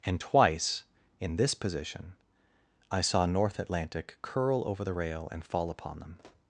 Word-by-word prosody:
And 90 -2 -1
twice, 80 +1 +5 0.4
in 80 0 -4
this - - +4
position, 90 +3 -6 0.8
I 95 - +1
saw 90 0 +4
North 100 +3 +1
Atlantic 85 -4 -5
curl 130 -2 +1
over 100 0 -3
the 95 -1 -3
rail 80 -3 -4
and 85 -1 -9
fall 85 0 -2
upon - - -10
them. - - -16
90 Hz, 155 wpm, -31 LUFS, 80-100 Hz, 0.8 s, twice